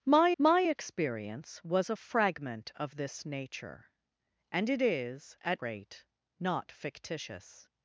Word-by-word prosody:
My 310 +5 +9
my 325 +5 +8
experience 150 - -3
was 180 +2 +1
a 220 - 0
fragment 150 - 0
of 150 -1 -6
this 145 +1 -6
nature, 135 -3 -8 0.7
and 190 - +1
it 275 -1 +2
is, 135 - 0
at 175 +2 0
rate, 110 - -8 0.3
not - - -2
fictitious. - - -10
165 Hz, 120 wpm, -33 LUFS, -, 0.7 s, My